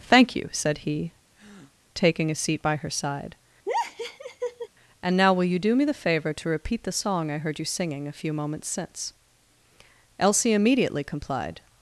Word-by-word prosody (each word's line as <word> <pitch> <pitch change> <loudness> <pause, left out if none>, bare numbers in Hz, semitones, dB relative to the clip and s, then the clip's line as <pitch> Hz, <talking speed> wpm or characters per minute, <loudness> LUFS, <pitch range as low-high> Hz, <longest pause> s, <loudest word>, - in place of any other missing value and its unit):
"Thank 245 0 +8
you," - - -4
said 150 -1 0
he, 150 +3 -4 0.8
taking 165 -3 +3
a - - -2
seat 155 0 -1
by 155 0 +1
her - - -8
side. 140 -1 -4 1.7
"And 180 +1 +1
now 190 0 +8
will 180 -1 +2
you 180 0 +1
do 215 +6 +2
me 280 +3 +5
the 300 - +1
favor 160 - 0
to 165 - -7
repeat 165 +9 -3
the 190 - -4
song 175 -5 -1
I 145 +1 -4
heard 155 -1 -5
you 160 - -5
singing 145 -3 -3
a 145 - -9
few 155 +2 -6
moments 150 0 -5
since?" - - -5 1.0
Elsie 205 +5 +5
immediately 215 - +3
complied 145 0 -6
165 Hz, 170 wpm, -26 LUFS, 150-195 Hz, 1.7 s, Thank